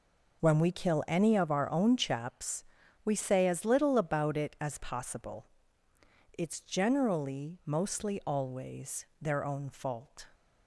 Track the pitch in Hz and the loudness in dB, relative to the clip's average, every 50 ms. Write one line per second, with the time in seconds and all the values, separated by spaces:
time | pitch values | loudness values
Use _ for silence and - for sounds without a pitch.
0 | _ _ _ _ _ _ _ _ - 160 151 156 165 180 175 - - 180 160 151 | _ _ _ _ _ _ _ _ 4 4 4 6 4 2 0 0 0 0 2 2
1 | - - 160 180 208 220 220 202 175 156 151 143 139 - 151 165 196 233 254 247 | 0 0 2 4 4 4 4 4 2 2 2 0 0 0 0 2 4 4 4 2
2 | - - 135 117 117 127 _ _ - - - - - - - _ - - _ _ | 2 -2 -2 -2 -2 -8 _ _ -8 -8 -8 -8 -10 -16 -20 _ -20 -20 _ _
3 | _ 214 214 - - - 208 185 185 180 175 165 - 220 247 277 302 285 269 233 | _ -2 -2 -2 2 2 4 4 4 4 2 0 2 2 4 4 4 4 4 2
4 | 185 156 156 151 151 151 147 151 151 139 - - 151 147 - - - - 127 123 | 2 2 0 0 0 0 0 -2 -4 -4 -6 -6 -6 -6 -6 -8 -8 -6 -6 -6
5 | 127 - - 120 - 104 101 107 - _ _ _ _ _ _ _ _ _ _ _ | -6 -8 -10 -10 -10 -10 -12 -12 -14 _ _ _ _ _ _ _ _ _ _ _
6 | - _ _ _ _ _ - - 170 - - - _ - - 180 190 226 269 285 | -20 _ _ _ _ _ -8 -8 -6 -6 -6 -14 _ -4 -2 0 2 4 4 4
7 | 262 226 180 156 143 135 135 135 143 151 175 - _ 147 147 156 190 208 - - | 4 2 2 0 -2 -4 -6 -6 -8 -10 -10 -10 _ -2 0 0 0 0 -4 -4
8 | - 208 202 196 - - 147 139 135 131 127 127 131 131 127 131 131 - - - | -4 -4 -4 -4 -4 -2 -2 -2 -2 -2 -6 -8 -10 -10 -10 -12 -10 -10 -10 -10
9 | - _ _ _ - 156 147 143 - 143 143 139 143 135 - - - 135 123 113 | -12 _ _ _ -4 -2 -2 0 -2 -2 -4 -4 -6 -8 -10 -6 -6 -6 -6 -6
10 | 143 _ _ - - - _ _ _ _ _ _ _ | -10 _ _ -20 -20 -20 _ _ _ _ _ _ _